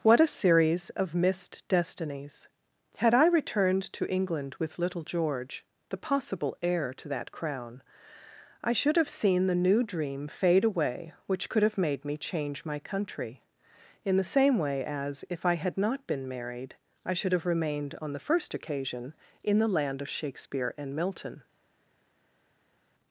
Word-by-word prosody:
What 225 +1 +9
a 320 - +9
series 170 - +4
of 190 -4 -3
missed 180 +1 0
destinies! 160 -6 -2 0.5
Had 230 -1 +4
I 280 +7 +8
returned 195 - +2
to - - -3
England 165 -7 -2
with 160 +1 -5
little 175 -1 -2
George, 150 -6 -3 0.3
the - - -4
possible 280 - -2
heir 175 -7 +1
to - - -13
that 130 -4 -5
crown, 130 -5 -6 0.8
I 235 - +2
should 295 +7 +3
have 320 -3 +4
seen 185 -3 +2
the 185 - +2
new 185 +6 +4
dream 150 - -4
fade 180 +4 +4
away 165 - 0
which 190 -1 -1
could 220 - +2
have 215 0 +3
made 155 -7 0
me 145 +1 -3
change 150 -2 -4
my 150 -1 -3
country, 150 - -6 0.6
in 190 -1 +2
the 190 - +3
same 270 +5 +4
way 140 -5 -1
as, 140 0 -5
if 175 0 -6
I 175 - +5
had 175 +2 -3
not 240 +8 0
been 135 -1 -3
married, 125 0 -7 0.3
I 185 - 0
should 185 +1 0
have 180 -2 +1
remained, 155 -4 -1
on 150 -2 -5
the 140 - -8
first 335 +1 +1
occasion, 135 -3 -5 0.3
in 205 0 +3
the 220 +1 +4
land 145 -8 0
of 140 - -6
Shakespeare 135 -3 -4
and 140 -1 -6
Milton. 180 +4 -4
170 Hz, 165 wpm, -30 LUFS, 145-190 Hz, 0.8 s, What